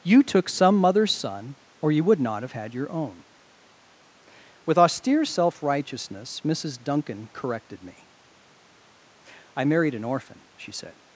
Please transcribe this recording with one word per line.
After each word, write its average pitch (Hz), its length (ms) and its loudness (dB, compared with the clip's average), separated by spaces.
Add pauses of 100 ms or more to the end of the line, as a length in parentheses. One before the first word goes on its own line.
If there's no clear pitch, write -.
"You 233 200 6
took - 260 2
some 190 280 4
mother's 196 340 4
son, 110 440 -8 (260)
or 151 100 2
you 151 120 2
would 190 160 4
not 110 220 -2
have 123 120 -10
had 113 200 -10
your 131 180 -8
own." 135 320 -8 (1400)
With 160 120 2
austere 254 480 4
self 175 360 -2
righteousness 139 800 -6
Missus 151 360 -4
Duncan 131 540 -6
corrected 113 500 -8
me. - 240 -20 (1500)
"I 131 80 -2
married 151 300 2
an 110 100 -8
orphan," 117 380 -8 (140)
she - 160 -18
said. - 240 -14 (200)